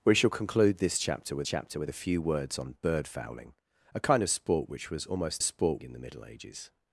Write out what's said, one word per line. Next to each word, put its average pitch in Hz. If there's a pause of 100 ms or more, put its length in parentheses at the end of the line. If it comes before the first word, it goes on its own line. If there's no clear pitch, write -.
We 107
shall 117
conclude 104
this 92
chapter -
with 71
chapter 76
with 73
a -
few 87
words 78
on 65
bird 80
fowling, 60 (400)
a 113
kind 127
of 90
sport -
which -
was 78
almost 90
sport -
in 62
the 60
Middle 62
Ages. - (220)